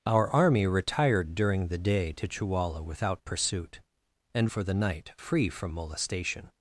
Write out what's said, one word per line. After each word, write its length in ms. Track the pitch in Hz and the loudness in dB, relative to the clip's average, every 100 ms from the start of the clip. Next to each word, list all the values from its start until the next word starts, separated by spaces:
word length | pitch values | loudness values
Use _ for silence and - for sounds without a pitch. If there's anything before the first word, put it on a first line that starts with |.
| - | 4
Our 240 | 113 107 | 4 4
army 340 | 139 175 117 | 4 6 6
retired 680 | 98 95 - - 143 104 80 | 4 2 0 2 4 2 0
during 320 | 82 101 95 87 | 0 2 2 0
the 100 | 85 | -2
day 340 | 98 101 82 | 0 0 0
to 140 | 78 104 | -4 -8
Chewalla 560 | - 101 92 87 80 | -4 -2 0 -2 -4
without 400 | 80 78 101 92 | -8 -4 -4 -4
pursuit, 580 | - 87 - 95 82 - _ _ _ _ _ | -6 -4 -2 -2 -6 -16 _ _ _ _ _
and 160 | 117 113 | 0 0
for 160 | - | 0
the 120 | 95 | 0
night 380 | 95 104 80 - - | 0 0 -2 -10 -18
free 320 | - 165 95 | -4 0 0
from 240 | - 90 | -4 -8
molestation. 760 | 82 80 78 - 92 85 - - _ | -6 -8 -8 -6 -4 -6 -8 -14 _